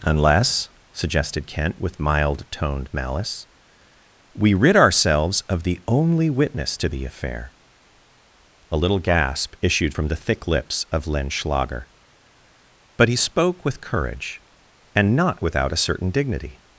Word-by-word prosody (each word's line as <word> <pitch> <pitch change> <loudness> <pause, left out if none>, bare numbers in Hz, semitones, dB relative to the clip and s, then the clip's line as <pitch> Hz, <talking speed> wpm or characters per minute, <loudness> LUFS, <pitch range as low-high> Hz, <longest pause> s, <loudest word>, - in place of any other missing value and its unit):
"Unless," 75 -1 +3 0.2
suggested - - -2
Kent - - -4
with - - -6
mild 75 -1 0
toned 70 -3 -5
malice, 65 -3 -5 0.9
"we 105 0 +3
rid 95 - +5
ourselves 75 +5 +5
of 95 -4 -2
the 90 -1 -2
only 160 +6 +3
witness 145 0 -1
to - - -1
the 65 -1 -8
affair." 60 -1 -10 1.2
A 80 - 0
little 90 +5 +1
gasp 85 -6 0
issued - - +2
from 75 - -3
the 80 - -3
thick 80 - -4
lips - - -1
of 80 0 -3
Len 70 -2 -3
Schlager. 65 -5 -3 1.1
But 120 0 +6
he 120 - 0
spoke 175 +6 +2
with 140 - -3
courage, - - -6 0.5
and 105 +3 +4
not 180 +4 +1
without 70 -5 -1
a - - -4
certain 90 +1 +1
dignity. 135 -4 -4
80 Hz, 140 wpm, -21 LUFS, 75-115 Hz, 1.2 s, But